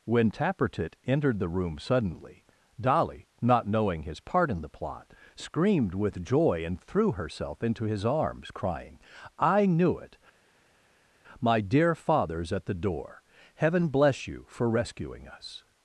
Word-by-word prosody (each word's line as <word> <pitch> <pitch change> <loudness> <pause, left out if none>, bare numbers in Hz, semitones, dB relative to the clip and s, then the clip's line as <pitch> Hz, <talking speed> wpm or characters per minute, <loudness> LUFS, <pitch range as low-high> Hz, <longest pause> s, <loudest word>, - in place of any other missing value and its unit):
When 115 -1 +4
Tappertit - - -2
entered 135 -4 +2
the 90 - -2
room 85 -3 -3
suddenly, 100 - -2 0.4
Dolly, - - +1
not 120 -2 +4
knowing 100 -6 0
his 75 -1 -10
part 180 -2 +1
in 85 - -4
the 75 - -11
plot, - - -11 0.2
screamed 155 - +1
with 95 -3 -3
joy 130 - +2
and 90 0 -6
threw - - +1
herself - - -8
into 115 -1 -1
his 105 -2 -3
arms - - -1
crying: - - -7 0.4
"I 200 0 +5
knew 175 -1 +3
it! - - -20 1.2
My 115 -1 +3
dear 145 - +4
father's 85 - 0
at 100 - -3
the 105 - -4
door! 85 - -5 0.3
Heaven 170 +2 +3
bless 140 -2 +3
you 65 +1 -12
for 120 -2 -1
rescuing 115 +1 -4
us!" - - -14
115 Hz, 150 wpm, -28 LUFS, 90-145 Hz, 1.2 s, I